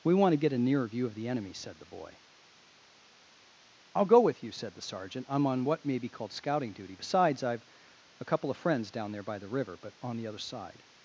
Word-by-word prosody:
"We 165 - +5
want 190 -2 +7
to - - +6
get 150 -1 +2
a - - 0
nearer 130 +1 +3
view 120 +3 -2
of 120 - -5
the 110 +2 -7
enemy," 115 -7 -4
said - - -11
the - - -19
boy. - - -16 1.8
"I'll 205 - +6
go 235 +4 +10
with 150 - +2
you," 115 - -9
said - - -9
the - - -16
sergeant. 95 +8 -8
"I'm 140 +1 +2
on 130 -1 +1
what 155 0 0
may 135 -3 +1
be 120 -1 -6
called 110 -4 -10
scouting 145 -8 -2
duty. 95 -1 -14
Besides, 135 - +3
I've 120 -2 -2 0.6
a - - -8
couple - - 0
of - - -4
friends 110 -4 0
down 110 -3 -6
there 105 -1 -8
by 105 0 -7
the 100 0 -14
river, 135 0 -4
but 105 - -14
on 120 -2 -5
the 115 -1 -6
other 105 -1 -9
side." - - -9
125 Hz, 240 wpm, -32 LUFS, 105-140 Hz, 1.8 s, go